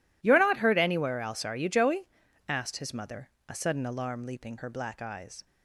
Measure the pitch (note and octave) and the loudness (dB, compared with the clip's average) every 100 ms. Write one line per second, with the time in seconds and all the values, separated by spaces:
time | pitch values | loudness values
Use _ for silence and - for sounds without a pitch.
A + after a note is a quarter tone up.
0 | _ _ G3+ D4+ G4+ F#4+ A3 F#3+ F3 F3 | _ _ 6 6 6 4 4 4 4 2
1 | C#3 B2 A2 A2 A2 A#2 E3+ A3+ B3 F4+ | 0 -2 -4 -6 -6 -2 0 4 4 2
2 | F#4 _ _ _ - C#3 A#2+ - C#3 A#2+ | -6 _ _ _ -4 -4 -4 -8 -8 -8
3 | G#2 A#2 B2+ _ - - E3+ C#3+ B2 B2 | -8 -12 -14 _ -16 -4 -2 -2 -2 -4
4 | B2+ A#2+ A#2+ B2+ A2+ A2+ B2 B2 A#2+ A2 | -4 -6 -8 -10 -10 -10 -8 -6 -6 -6
5 | A#2 G2 F2 - _ _ | -10 -10 -12 -16 _ _